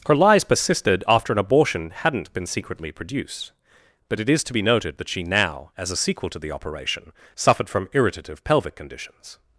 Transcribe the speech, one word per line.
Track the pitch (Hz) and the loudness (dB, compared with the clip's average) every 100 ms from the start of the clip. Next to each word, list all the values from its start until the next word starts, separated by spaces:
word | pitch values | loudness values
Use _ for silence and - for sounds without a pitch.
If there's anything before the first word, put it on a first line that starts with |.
| - | 4
Her | |
lies | 147 196 208 | 6 8 6
persisted | - - - 175 - 95 - | 4 0 2 0 2 0 4
after | 113 - | 2 4
an | 104 | -2
abortion | 98 139 147 87 80 | 4 4 4 0 -8
hadn't | - 165 123 76 | -2 -2 -2 -6
been | - 87 | -10 -6
secretly | - - 85 80 | -8 -8 -12 -12
produced, | - 87 135 78 - - _ _ _ _ _ _ | -12 -8 -8 -8 -12 -14 _ _ _ _ _ _
but | 107 | -4
it | 110 | 0
is | 156 | 0
to | - | 0
be | 120 | 0
noted | 101 117 80 76 | 2 2 0 -8
that | - | -8
she | 98 | -6
now, | 85 101 - 71 73 - | 0 2 2 -2 -16 -10
as | 90 | -6
a | 85 | -4
sequel | - 180 90 | -4 -4 -6
to | 80 | -8
the | 78 | -8
operation, | 71 - 76 65 - - _ - | -8 -8 -8 -8 -8 -12 _ -20
suffered | - - 117 - | 0 2 2 0
from | 196 190 | -4 -2
irritative | 139 110 85 76 78 | 0 0 -2 -14 -12
pelvic | - 151 82 | 0 0 0
conditions. | - 71 - - _ - - _ | -14 -16 -16 -16 _ -20 -20 _